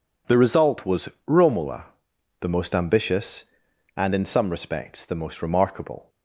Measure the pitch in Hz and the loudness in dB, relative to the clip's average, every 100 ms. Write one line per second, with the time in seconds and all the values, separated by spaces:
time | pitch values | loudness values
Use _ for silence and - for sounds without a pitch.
0 | _ _ - 120 123 165 156 127 92 90 | _ _ 2 4 6 4 2 0 -2 -2
1 | - _ - 160 170 104 73 60 - _ | -4 _ 0 4 4 2 -6 -10 -14 _
2 | _ _ _ _ 90 87 87 92 87 87 | _ _ _ _ -4 -2 0 -2 2 0
3 | - 92 - - - _ _ _ _ - | 2 -2 -2 -6 -10 _ _ _ _ -4
4 | 95 95 95 127 101 85 - 78 - - | -2 0 0 0 0 -6 -6 -8 -8 -12
5 | - 85 80 - 82 90 95 - 85 52 | -8 -8 -8 -8 -2 0 0 -2 -14 -14
6 | _ _ | _ _